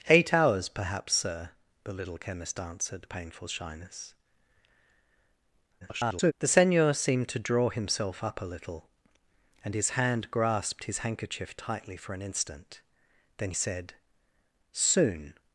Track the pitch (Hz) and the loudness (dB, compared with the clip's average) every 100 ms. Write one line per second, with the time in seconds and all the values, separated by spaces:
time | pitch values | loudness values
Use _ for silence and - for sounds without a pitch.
0 | - 165 170 165 156 98 - - 90 98 | 8 8 8 4 6 4 -2 -6 -4 -4
1 | - - 98 85 87 _ _ _ - 95 | -2 -2 -2 -6 -10 _ _ _ -10 -8
2 | 92 82 - 90 82 - 87 87 - 95 | -8 -8 -8 -8 -8 -8 -10 -8 -8 -8
3 | - 92 85 - 85 - 85 78 90 - | -10 -10 -10 -12 -10 -8 -8 -10 -14 -14
4 | - _ _ _ _ _ _ _ _ _ | -16 _ _ _ _ _ _ _ _ _
5 | _ _ _ _ _ _ _ _ - - | _ _ _ _ _ _ _ _ -12 -2
6 | 117 92 180 - 147 - 185 175 151 143 | -2 2 2 2 4 6 8 6 4 4
7 | - 127 120 117 - 120 120 120 101 - | 2 0 0 -6 0 2 2 0 -2 -2
8 | 101 92 107 - 90 87 - 82 _ _ | -2 -4 -6 -6 -8 -8 -10 -10 _ _
9 | _ _ _ _ _ _ 110 107 - - | _ _ _ _ _ _ -4 0 0 2
10 | 123 120 101 117 113 107 - - - 101 | 2 2 0 0 2 2 -2 -6 -8 -4
11 | 113 110 107 - 92 - - 107 - 90 | -4 -4 -6 -8 -10 -10 -8 -8 -8 -12
12 | - 95 101 - - 73 - - _ _ | -10 -8 -6 -4 -6 -8 -16 -20 _ _
13 | _ _ _ - 101 87 - 90 90 - | _ _ _ -8 -6 -4 -4 -6 -10 -18
14 | _ _ _ _ _ _ _ - - 196 | _ _ _ _ _ _ _ -2 2 6
15 | 135 82 73 - _ | 4 2 -10 -18 _